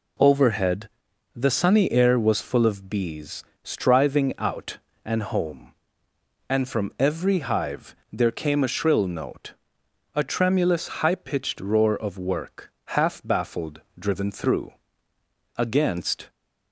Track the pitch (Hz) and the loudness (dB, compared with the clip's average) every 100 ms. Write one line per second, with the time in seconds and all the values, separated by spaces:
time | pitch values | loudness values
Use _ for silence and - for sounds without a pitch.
0 | _ _ 139 139 131 - 92 92 - _ | _ _ 4 6 2 2 0 -2 -6 _
1 | _ _ _ 120 131 - 180 214 185 123 | _ _ _ -2 0 2 4 4 4 4
2 | 123 123 110 107 - 123 113 98 95 101 | 4 4 2 0 0 2 2 0 -6 -4
3 | 90 78 76 - - _ - - 131 127 | -4 -6 -12 -14 -18 _ -16 -2 4 4
4 | 143 143 135 - 110 82 - - _ _ | 4 0 -2 -2 -4 -4 -12 -16 _ _
5 | - 113 104 107 80 69 60 _ _ _ | -4 -4 -2 -2 -4 -8 -18 _ _ _
6 | _ _ _ _ _ 135 127 113 101 - | _ _ _ _ _ -4 -2 -4 -4 0
7 | 139 160 190 190 120 104 78 71 - - | -2 0 -2 -2 -2 -2 -2 -8 -14 -20
8 | _ 113 120 - 147 143 131 - 160 135 | _ 0 0 0 -2 0 -2 0 2 2
9 | 92 85 67 - - - _ _ _ _ | 0 -4 -8 -12 -20 -20 _ _ _ _
10 | _ 151 135 - 185 190 180 170 - - | _ -6 -4 0 2 4 2 0 -4 -2
11 | 156 185 - 139 - - 98 107 110 107 | 0 0 -4 -4 -4 -8 0 2 4 2
12 | 104 92 90 87 65 - - _ - - | -4 -4 -2 -2 -4 -16 -20 _ -4 0
13 | 165 - 113 101 90 90 80 76 _ - | 0 -4 -2 0 0 -6 -6 -8 _ -6
14 | 98 92 101 98 131 92 53 _ _ _ | -4 -2 -2 -2 0 0 -2 _ _ _
15 | _ _ _ _ _ - 120 131 147 87 | _ _ _ _ _ -6 0 0 0 -2
16 | - - - _ _ _ _ | -6 -8 -12 _ _ _ _